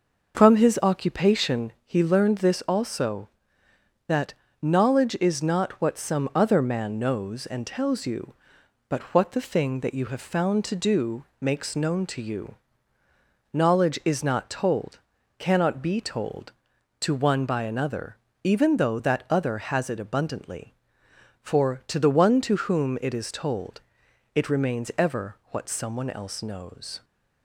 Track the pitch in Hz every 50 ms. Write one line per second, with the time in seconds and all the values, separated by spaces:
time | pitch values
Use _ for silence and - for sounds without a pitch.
0 | _ _ _ _ _ _ _ - 214 220 226 214 226 240 220 - - 190 185 -
1 | - 180 - - 160 196 214 - - - 131 117 117 110 - _ _ _ - 170
2 | 170 160 180 196 208 208 214 196 185 180 185 - - - 180 208 233 - - -
3 | 135 113 104 101 104 _ _ _ _ _ _ _ _ _ _ _ _ _ _ _
4 | _ - 165 147 135 - - _ _ _ _ _ - 151 165 180 208 247 269 269
5 | 262 233 - - 190 180 160 135 151 160 190 180 185 - - _ 170 151 - -
6 | - - 160 147 139 - _ 170 208 220 214 165 131 123 120 113 110 104 107 110
7 | 120 131 131 107 98 98 107 123 - - 123 123 117 - - - 269 277 269 -
8 | - 135 113 - - - - _ _ _ _ _ _ _ _ _ _ _ 143 127
9 | - - - 175 196 - - 254 - - - 180 143 131 131 131 135 127 - 135
10 | 127 - 131 123 - - - 170 175 190 202 214 202 - 220 180 - 208 214 165
11 | 120 113 113 123 143 _ _ _ 135 135 139 143 - - - 151 151 156 170 185
12 | 190 - - 131 113 107 110 95 - - - _ _ _ _ _ _ _ _ _
13 | _ _ _ _ _ _ _ _ _ _ - 147 165 170 180 185 185 165 147 -
14 | _ 165 151 139 - 143 127 123 - _ - - - 185 156 113 - - - _
15 | _ _ _ _ _ _ _ _ - 180 185 180 175 156 - 135 131 165 190 226
16 | - - - 117 107 - - - - - _ _ _ _ _ _ _ _ _ _
17 | - - 147 127 139 143 139 135 135 127 127 117 113 113 110 123 143 147 120 95
18 | - - - _ _ _ _ _ - 185 202 202 294 311 311 208 151 120 110 120
19 | 120 135 127 - - _ 156 185 165 131 110 107 - - 139 131 127 - 120 107
20 | 104 104 - 139 156 151 143 104 - - 92 80 - - _ _ _ _ _ _
21 | _ _ _ - - _ _ _ _ - - 147 139 131 127 123 _ - - 151
22 | 143 147 135 151 175 208 240 262 247 - 214 180 - - 185 160 143 131 127 123
23 | - 131 123 117 113 - - - - 151 123 98 90 - _ - _ _ _ _
24 | _ _ _ _ _ _ _ 151 147 - 143 139 135 127 120 120 120 - - -
25 | 175 170 143 117 98 104 - _ _ _ - 110 - - - - - 113 113 123
26 | 131 131 - 104 101 95 - - 113 107 101 92 90 90 - 90 - - - -
27 | _ _ _ _ _ _ _ _